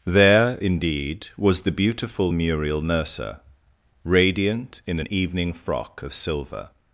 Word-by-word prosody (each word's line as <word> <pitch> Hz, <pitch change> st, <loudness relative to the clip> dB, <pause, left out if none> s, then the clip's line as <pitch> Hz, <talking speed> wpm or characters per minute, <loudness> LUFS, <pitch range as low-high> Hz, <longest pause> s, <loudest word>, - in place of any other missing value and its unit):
There, 100 Hz, +6 st, +6 dB
indeed, 80 Hz, -, -3 dB
was 95 Hz, -3 st, +2 dB
the -, -, -1 dB
beautiful 110 Hz, -3 st, -1 dB
Muriel 80 Hz, -3 st, -1 dB
Mercer, 80 Hz, -1 st, -2 dB, 0.6 s
radiant 100 Hz, +7 st, +2 dB
in 85 Hz, -3 st, -3 dB
an 80 Hz, -, -5 dB
evening 90 Hz, -3 st, -2 dB
frock 85 Hz, -, -7 dB
of -, -, -10 dB
silver. 70 Hz, -3 st, -2 dB
90 Hz, 120 wpm, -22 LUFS, 80-100 Hz, 0.6 s, There